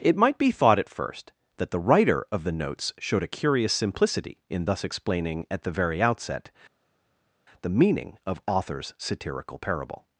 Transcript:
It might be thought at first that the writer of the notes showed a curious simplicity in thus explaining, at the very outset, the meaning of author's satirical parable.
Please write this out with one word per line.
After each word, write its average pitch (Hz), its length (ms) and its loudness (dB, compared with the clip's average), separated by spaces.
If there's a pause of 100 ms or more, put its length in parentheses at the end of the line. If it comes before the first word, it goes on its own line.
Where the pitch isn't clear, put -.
It 170 160 4
might 247 220 2
be 269 100 4
thought 110 300 6
at - 100 -4
first - 420 -10 (260)
that 92 120 -4
the 90 100 -2
writer 113 540 4
of 87 120 -4
the 85 100 -2
notes 73 440 -6
showed - 240 -2
a 80 60 -6
curious 131 460 0
simplicity - 640 -2 (100)
in 90 160 -4
thus 95 220 0
explaining, 82 680 -2
at 95 140 -6
the 90 80 -4
very 85 280 -2
outset, 113 520 -2 (1120)
the 87 80 -4
meaning 107 560 2
of 92 200 -4
author's 92 520 -4
satirical - 600 -8
parable. 73 480 -6 (140)